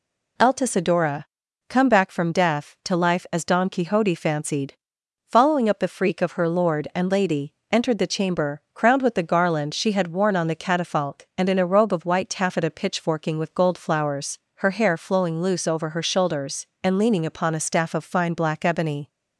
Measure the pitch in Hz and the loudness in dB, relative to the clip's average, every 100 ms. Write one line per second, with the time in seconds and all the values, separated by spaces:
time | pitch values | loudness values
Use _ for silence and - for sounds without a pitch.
0 | _ _ _ _ 233 262 254 196 170 175 | _ _ _ _ 2 2 -2 -2 0 0
1 | 156 143 - _ _ _ _ 254 269 208 | 0 -4 -12 _ _ _ _ 2 4 4
2 | 190 - 170 165 175 147 - _ - 175 | 4 -2 0 2 2 0 -6 _ -4 0
3 | 175 175 - 170 - 180 185 - 165 208 | 2 0 -2 -6 0 0 0 -2 0 2
4 | 208 165 165 151 - 147 139 _ _ _ | 2 0 -2 -2 -2 -4 -6 _ _ _
5 | _ _ _ 226 277 302 214 - 185 - | _ _ _ 4 4 4 2 0 -4 0
6 | 185 175 175 - 170 175 175 151 151 180 | -2 0 -4 0 0 2 0 0 -4 -4
7 | 180 196 190 147 143 _ _ 226 240 208 | 0 0 0 -2 -4 _ _ -2 0 0
8 | 214 - 190 170 147 147 _ - 226 269 | -2 -2 -2 -2 -4 -6 _ 0 2 4
9 | 254 202 165 170 175 156 147 - 220 196 | 2 0 0 2 2 0 -2 -2 -2 0
10 | 175 170 208 190 165 160 - 175 170 160 | -2 0 0 2 -2 -4 -2 -2 0 -2
11 | 139 - - - 185 190 180 196 220 180 | -4 -10 -12 -2 0 2 4 4 4 0
12 | 170 180 - - 185 180 160 - 196 - | 0 -2 -2 -2 -2 0 -4 -4 -6 -4
13 | - 156 - 156 160 - 180 170 - 156 | -4 -2 -2 -4 -4 0 0 0 -2 0
14 | 147 139 - - _ _ 196 190 214 165 | 0 -4 -8 -12 _ _ -2 2 0 0
15 | - 190 175 160 185 175 - 160 160 160 | 0 0 0 -2 -2 -2 -2 -2 -4 -4
16 | 156 196 180 151 139 - - _ 185 190 | -2 0 0 -2 -6 -10 -14 _ -2 2
17 | 220 190 160 - 165 160 - 175 160 160 | 2 2 -2 -2 -4 -2 -2 -2 -2 -4
18 | - 185 170 170 160 156 180 165 160 143 | -4 -2 -2 -2 -2 0 -2 -2 -4 -4
19 | 143 _ _ | -10 _ _